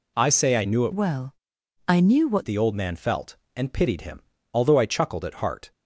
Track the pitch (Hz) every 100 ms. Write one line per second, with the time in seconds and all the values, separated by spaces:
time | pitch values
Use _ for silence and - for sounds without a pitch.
0 | _ - 131 147 139 117 98 113 120 190
1 | 196 135 131 _ _ _ _ _ - 175
2 | 180 269 311 208 - 101 113 101 92 85
3 | 123 82 - - _ - 135 - 175 87
4 | 87 - _ _ _ 120 123 143 110 -
5 | 156 85 78 - 92 58 - _